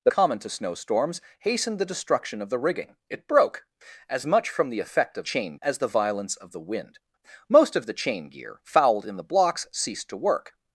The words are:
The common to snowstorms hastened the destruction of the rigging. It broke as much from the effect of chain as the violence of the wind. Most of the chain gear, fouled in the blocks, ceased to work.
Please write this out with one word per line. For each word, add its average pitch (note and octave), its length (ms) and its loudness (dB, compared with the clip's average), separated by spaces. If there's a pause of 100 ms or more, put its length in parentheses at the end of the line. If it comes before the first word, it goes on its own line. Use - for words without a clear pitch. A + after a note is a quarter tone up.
The B3 80 6
common D#3+ 320 2
to G#2+ 80 -10
snowstorms A2 720 -2 (200)
hastened A3 380 -2
the F#3+ 60 0
destruction D3 580 -4
of G2+ 80 -8
the B2 80 -2
rigging. B2 380 -4 (120)
It - 200 -12
broke - 360 2 (440)
as C3 180 -4
much G#3+ 220 2
from C#3+ 220 -2
the G#2+ 100 -4
effect - 360 -2
of - 120 -8
chain E2+ 400 -6
as C#3 160 -2
the B2+ 100 -2
violence G#2 480 0
of F#2 160 -20
the F2+ 80 -10
wind. F2 380 -8 (500)
Most C#4+ 280 6
of B2+ 100 0
the G#2+ 80 -8
chain F2 360 -6
gear, B1+ 340 -18
fouled A2+ 420 4
in G2+ 120 -8
the F2 60 -10
blocks, F3 480 0
ceased - 380 -6
to G2 80 -10
work. - 380 -2 (180)